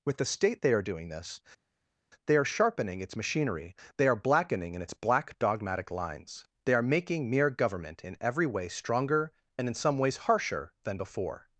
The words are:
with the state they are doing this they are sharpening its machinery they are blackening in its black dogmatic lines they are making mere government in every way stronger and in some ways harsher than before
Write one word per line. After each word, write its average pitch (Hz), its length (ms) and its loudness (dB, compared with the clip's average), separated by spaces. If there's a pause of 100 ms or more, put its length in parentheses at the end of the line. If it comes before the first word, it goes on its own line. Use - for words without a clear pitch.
with 139 140 0
the 135 80 0
state - 360 2
they 131 120 6
are 107 80 4
doing 87 280 -6
this 80 320 -10 (840)
they 151 100 6
are 143 80 4
sharpening 120 560 0
its 92 160 -6
machinery 101 600 -2 (220)
they 135 100 4
are 127 80 6
blackening 110 580 2
in 87 80 -6
its - 140 -8
black 123 440 0
dogmatic 104 520 -2
lines 85 540 -8 (200)
they 127 80 4
are 120 100 4
making 156 460 0
mere 139 220 2
government 95 520 -4
in 92 180 -12
every 143 260 0
way 95 220 -4
stronger 139 640 -2 (260)
and 127 80 -2
in 117 80 -4
some 143 240 0
ways 131 180 0
harsher 85 560 0 (100)
than 98 160 -6
before - 520 -6 (100)